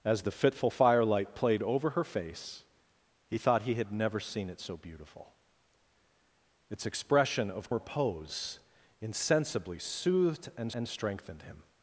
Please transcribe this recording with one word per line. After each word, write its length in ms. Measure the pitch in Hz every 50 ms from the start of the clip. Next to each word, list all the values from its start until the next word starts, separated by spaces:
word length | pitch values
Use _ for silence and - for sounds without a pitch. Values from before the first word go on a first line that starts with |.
| _
As 200 | 110 113 104 -
the 80 | 104
fitful 400 | - - - 135 - - - 120
firelight 640 | - - 131 123 120 120 113 110 104 101 98 - -
played 260 | - - 120 110 101
over 300 | 104 104 123 139 139 156
her 120 | 135 175 160
face, 600 | - - 107 85 80 80 - - - - - - _ _ _ _ _ _ _ _ _ _ _ _ _
he 80 | 113
thought 260 | 110 - 131 120 113 107
he 120 | 127 117
had 160 | 117 113 101
never 280 | 104 107 110 110 101 104
seen 300 | - - - 110 98 90
it 100 | 87 -
so 160 | - - 90
beautiful, 560 | 80 - 87 80 73 76 - - - - - _ _ _ _ _ _ _ _ _ _ _ _ _ _ _ _ _ _ _ _ _ _ _ _ _ _ _ _
Its 160 | - - -
expression 680 | 110 - - - - 147 143 139 131 - - 110 101
of 180 | 92 98 95 -
repose 880 | 123 110 - - - 147 143 117 87 80 78 76 - - - - - - _ _ _ _ _ _ _ _
insensibly 760 | 110 110 107 - - - 160 156 151 - - 110 80 92 87 82
soothed 720 | - - - - - 175 185 185 180 170 156 - - - - -
and 140 | 117 117 -
and 140 | 120 117
strengthened 560 | - - - - 104 98 92 - - 82 78 -
him. 200 | 73 78 80 - _ _ _